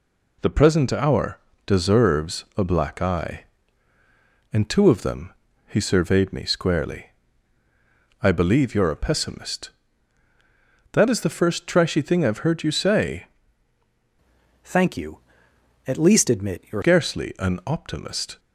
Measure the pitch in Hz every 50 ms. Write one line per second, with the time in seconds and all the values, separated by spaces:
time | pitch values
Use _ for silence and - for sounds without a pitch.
0 | _ _ _ _ _ _ _ _ - 98 - - 143 160 156 165 135 - 113 98
1 | 123 151 135 95 69 69 - _ _ _ _ _ _ - 104 92 85 95 101 120
2 | 120 95 76 76 78 85 - - - _ _ - 98 87 90 80 73 71 - -
3 | 87 92 90 82 - - - - - _ _ _ _ _ _ _ _ _ _ _
4 | _ _ _ _ _ _ _ _ _ _ - 107 104 - - 202 208 185 120 -
5 | - 67 60 65 82 90 _ _ _ _ _ _ _ _ - 110 101 - - 92
6 | 82 - 95 95 98 - - 65 - - - - - 92 87 82 67 - 67 -
7 | - _ _ _ _ _ _ _ _ _ _ _ _ _ _ _ _ _ _ _
8 | _ _ _ _ - 98 90 85 87 87 107 151 139 110 - 101 95 80 73 -
9 | - - 156 - - - - - - - - - - - _ _ _ _ _ _
10 | _ _ _ _ _ _ _ _ _ _ _ _ _ _ _ _ _ _ - -
11 | 202 247 240 - - 165 - - 180 175 165 - _ - - 180 170 156 - 156
12 | 139 - 175 180 160 110 104 - - 160 165 156 - 156 147 - - 185 214 185
13 | - 67 69 90 - _ _ _ _ _ _ _ _ _ _ _ _ _ _ _
14 | _ _ _ _ _ _ _ _ _ _ _ _ _ - - 180 185 - - -
15 | 76 76 76 _ _ _ _ _ _ _ _ _ _ _ _ _ _ - 131 -
16 | 156 180 220 - - - 120 98 101 101 87 - _ _ - 104 - 170 175 175
17 | - - - 82 67 - - - 95 92 90 90 _ - 156 165 _ - - 76
18 | - - - - - - - _ _ _